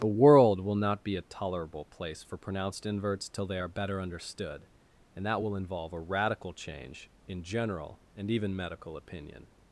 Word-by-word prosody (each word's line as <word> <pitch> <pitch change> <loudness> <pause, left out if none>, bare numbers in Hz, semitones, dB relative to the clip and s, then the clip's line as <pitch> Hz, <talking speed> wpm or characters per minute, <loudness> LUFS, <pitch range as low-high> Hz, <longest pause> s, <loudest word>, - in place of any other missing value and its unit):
The 110 - +3
world 115 -3 +10
will 105 +2 -1
not 105 0 +1
be 100 -2 -2
a 90 - -4
tolerable 85 -5 -7
place 80 -4 -10
for - - -11
pronounced 95 +1 -6
inverts 100 -1 -3
till 100 - -5
they 95 -1 -4
are 90 0 -3
better 100 +2 -4
understood, 90 -3 -8 0.5
and 95 - -8
that 110 0 0
will 105 -2 -2
involve 90 -4 -6
a 85 - -8
radical 95 +2 -1
change - - -13 0.2
in 90 -2 -9
general 95 -5 -4 0.2
and 100 +1 -7
even 105 -4 0
medical 85 -3 -8
opinion. - - -15
95 Hz, 180 wpm, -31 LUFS, 90-105 Hz, 0.5 s, world